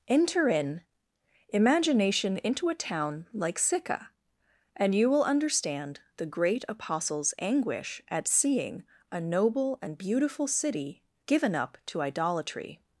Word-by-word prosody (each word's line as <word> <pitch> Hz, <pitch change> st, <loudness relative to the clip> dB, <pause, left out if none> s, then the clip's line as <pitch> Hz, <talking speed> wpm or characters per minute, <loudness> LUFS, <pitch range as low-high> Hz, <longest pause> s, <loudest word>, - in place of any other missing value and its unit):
Enter 325 Hz, +3 st, +4 dB
in 150 Hz, -3 st, -1 dB, 0.7 s
imagination 215 Hz, -, +4 dB
into 265 Hz, -, -1 dB
a 335 Hz, -, -2 dB
town 155 Hz, -, -4 dB
like 170 Hz, -6 st, -3 dB
Sicca, 360 Hz, -1 st, 0 dB, 0.7 s
and 195 Hz, -1 st, +2 dB
you 225 Hz, +4 st, +5 dB
will 285 Hz, +1 st, +5 dB
understand 270 Hz, -, 0 dB, 0.2 s
the 165 Hz, -, -5 dB
great 175 Hz, -, 0 dB
Apostle's 160 Hz, -8 st, -2 dB
anguish 260 Hz, +9 st, -2 dB
at -, -, -3 dB
seeing 265 Hz, -3 st, +3 dB, 0.3 s
a 175 Hz, -, -5 dB
noble 225 Hz, +11 st, +1 dB
and 155 Hz, 0 st, -9 dB
beautiful 270 Hz, +9 st, -1 dB
city 270 Hz, -, -2 dB, 0.2 s
given 285 Hz, -, +2 dB
up 150 Hz, -, -4 dB
to -, -, -5 dB
idolatry. 160 Hz, +3 st, -4 dB
215 Hz, 125 wpm, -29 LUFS, -, 0.7 s, you